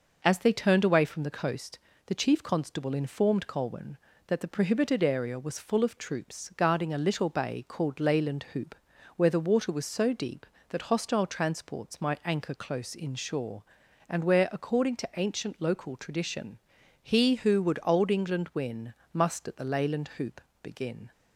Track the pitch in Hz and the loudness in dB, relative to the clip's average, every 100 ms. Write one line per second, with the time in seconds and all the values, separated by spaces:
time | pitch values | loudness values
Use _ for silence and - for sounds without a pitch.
0 | _ _ 170 185 233 226 208 190 196 165 | _ _ 2 4 2 2 2 4 6 4
1 | 151 - 147 - 139 131 - - _ _ | 4 -2 -6 -4 -4 -4 -10 -18 _ _
2 | - 185 - 294 - 170 143 - 135 139 | -8 -2 2 2 2 -2 -2 -6 -4 -2
3 | 139 - 208 208 - 143 123 - 139 143 | -4 2 4 4 0 -4 -4 -6 -12 -14
4 | _ _ _ 175 175 - 185 226 294 254 | _ _ _ -4 -2 0 2 2 2 2
5 | 160 131 120 127 147 - - 214 233 - | 2 2 -2 -4 -8 -10 -2 0 0 -2
6 | - 131 - - - - 170 170 165 147 | -6 -6 -6 -14 -16 2 2 4 0 0
7 | 160 - 175 151 123 120 127 - 160 135 | 0 0 0 0 -4 -6 -10 -2 -2 2
8 | 151 156 151 139 - 139 - - _ _ | 2 2 0 -4 -6 -8 -8 -14 _ _
9 | - - 170 170 165 220 - 147 - - | -18 2 4 4 4 2 2 -4 -4 0
10 | 226 247 127 - - _ _ - - 226 | 0 0 -6 -8 -18 _ _ -8 0 -2
11 | - 220 185 - 160 165 - 135 - - | 2 -2 -2 0 -2 -2 -8 -10 -10 -6
12 | 147 147 175 156 - 139 - 135 120 - | -4 -2 -2 -4 -4 -12 -6 -8 -8 -10
13 | 151 131 - 151 113 104 _ _ _ _ | -8 -8 -6 -6 -6 -10 _ _ _ _
14 | _ 170 165 180 185 202 - 240 262 240 | _ -2 4 4 4 -4 0 2 2 -2
15 | - - 202 - 208 - 160 185 - 131 | -6 -4 -4 -4 -8 -4 -2 -2 -6 -10
16 | - 160 165 - 110 110 _ _ _ _ | -8 -6 -6 -8 -10 -16 _ _ _ _
17 | - 226 247 247 214 202 175 160 - 170 | 0 4 4 4 4 4 2 0 2 4
18 | 196 196 185 180 175 151 127 113 117 - | 4 2 0 -2 -2 -4 -4 -6 -12 -16
19 | _ 165 170 - - - 131 139 143 151 | _ 2 2 2 -10 -8 -4 0 0 -2
20 | 147 - 127 - _ _ - - 127 113 | -6 -6 -8 -8 _ _ -18 -10 -10 -10
21 | 117 _ _ | -16 _ _